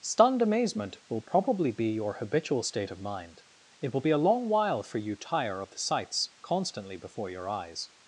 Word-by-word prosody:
Stunned 245 +3 +6
amazement 215 - +1
will 115 -1 -3
probably 180 - +2
be 110 0 -1
your 110 -2 -2
habitual 125 +2 -1
state 100 -2 -2
of 90 - -11
mind. 95 -4 -9 0.4
It - - -4
will 135 - +1
be 155 - +2
a 155 - +6
long 220 +9 +4
while 215 -1 +3
for - - -6
you 105 -1 -4
tire 95 -1 -2
of 95 - -9
the - - -21
sights - - 0
constantly 170 - -3
before 90 - -9
your 90 +1 -8
eyes. 85 -6 -5
115 Hz, 195 wpm, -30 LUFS, -, 0.4 s, Stunned